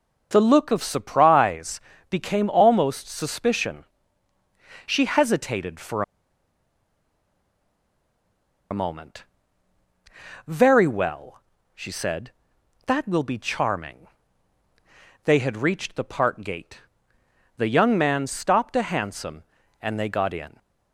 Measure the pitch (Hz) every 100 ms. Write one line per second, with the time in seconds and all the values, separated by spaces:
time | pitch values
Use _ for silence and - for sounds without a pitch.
0 | _ _ _ 208 220 294 294 208 - 135
1 | - 135 156 156 110 82 80 - _ -
2 | _ 185 - 208 208 180 220 226 139 -
3 | - - 151 - 233 - - 76 _ _
4 | _ _ _ _ _ _ _ - - -
5 | 269 - 269 180 - 107 87 82 - 110
6 | 101 _ _ _ _ _ _ _ _ _
7 | _ _ _ _ _ _ _ _ _ _
8 | _ _ _ _ _ _ _ 101 90 80
9 | 80 - _ _ _ _ _ _ _ _
10 | _ - - - - 156 254 262 165 101
11 | 87 71 69 - _ _ _ - - -
12 | 92 82 120 _ _ _ _ _ - 262
13 | 214 175 131 120 - - 127 95 76 64
14 | - _ _ _ _ _ _ _ _ -
15 | - _ - 151 131 107 147 190 - -
16 | - - 123 - 101 87 - - _ _
17 | _ _ _ _ _ - 113 135 233 208
18 | 147 139 135 - - 196 240 254 190 151
19 | 104 - 87 78 _ _ _ _ 110 107
20 | 107 104 98 87 73 - _ _ _